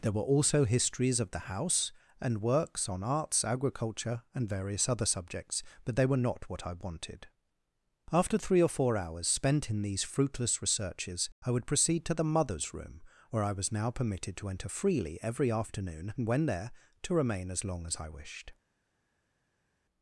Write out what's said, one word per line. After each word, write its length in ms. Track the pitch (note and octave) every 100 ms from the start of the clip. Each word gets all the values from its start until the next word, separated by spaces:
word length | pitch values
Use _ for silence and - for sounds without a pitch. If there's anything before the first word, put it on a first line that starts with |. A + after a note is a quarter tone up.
There 100 | A#2
were 180 | G#2 A#2
also 360 | C#3 D3 D3
histories 540 | B2 B2 - - B2+ B2
of 100 | A2
the 220 | - -
house, 400 | F#2+ D#3+ - - - _ -
and 220 | B2+ A2
works 480 | A2+ C#3 E3+ - -
on 140 | F#2
arts, 420 | G#2+ D3+ D#3 -
agriculture, 800 | G#2+ B2+ C3+ - A2+ G#2+ A2+ A#2 _
and 160 | - A2
various 400 | G2 F#2+ G2+ -
other 160 | A#2
subjects, 560 | A#2 G2 E2+ F#2+ - - - -
but 100 | -
they 100 | A#2+
were 200 | C3 C3+
not 240 | A#2+ - -
what 160 | F2+
I 80 | F2
wanted. 540 | F2 F#2 D#2+ - - - _ _ _ _ _ _ _ -
After 260 | D#3+ - G#3+
three 240 | - F#3
or 80 | E3
four 280 | - B2+ A2
hours 300 | E2+ E2 E2+
spent 420 | - C3+ D3 A#2+
in 120 | G#2+
these 220 | G2+ G2
fruitless 580 | - - C#3 - A#2+ -
researches, 680 | G2+ - F#2 - - F2 - -
I 60 | -
would 160 | B2 -
proceed 360 | D3 - E3
to 80 | -
the 100 | D#3+
Mother's 500 | D#3 D#3+ C3 D#2+ -
Room, 280 | D#2+ - - - - -
where 120 | A2+
I 100 | G#2
was 180 | G2+ G2
now 200 | G#2+ A#2
permitted 440 | - A#2 F#2+ - F2
to 120 | G2+
enter 200 | F#2+ G2+
freely 520 | - G3+ D#3 D#2+ E2
every 300 | A2 B2 C3
afternoon, 640 | A2 A2 - F#2 D#2 F#2+
and 120 | - A2+
when 180 | B2+
there, 260 | D#3 F2+ A2 - - _
to 120 | -
remain 360 | F3 B2+ G2 F2+
as 140 | F#2
long 200 | G2+ F2+
as 120 | E2 -
I 120 | D#2
wished. 440 | D2 - - - - _ _ _ _ _ _ _ _ _ _ _ _ _ _